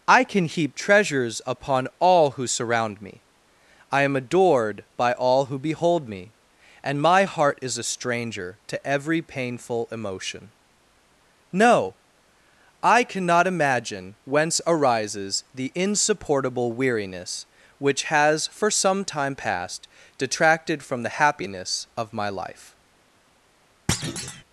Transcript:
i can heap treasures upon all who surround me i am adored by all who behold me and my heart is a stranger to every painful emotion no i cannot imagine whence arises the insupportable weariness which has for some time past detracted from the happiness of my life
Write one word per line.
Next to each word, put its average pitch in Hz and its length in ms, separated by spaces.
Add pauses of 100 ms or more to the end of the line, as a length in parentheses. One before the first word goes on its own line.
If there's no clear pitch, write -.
i 220 160
can 202 220
heap 151 300
treasures 147 680
upon 131 420 (120)
all 170 320
who 123 160
surround 113 540
me 95 200 (720)
i 139 100
am 139 140
adored 127 680 (120)
by 123 160
all 127 320
who 135 140
behold 156 500
me 98 240 (500)
and 143 180
my 185 240
heart 151 360
is 127 160
a 117 60
stranger 113 840
to - 180
every 143 360
painful 123 680
emotion 98 600 (1000)
no 180 460 (840)
i 220 220
cannot 175 420
imagine 123 800
whence 151 420
arises 110 760 (100)
the 131 220
insupportable 139 960
weariness 107 720 (320)
which 139 260
has 151 440
for - 240
some 196 340
time 139 300
past 92 520 (300)
detracted 160 640
from 120 220
the 113 60
happiness 98 760 (100)
of 110 160
my 107 180
life - 460 (1800)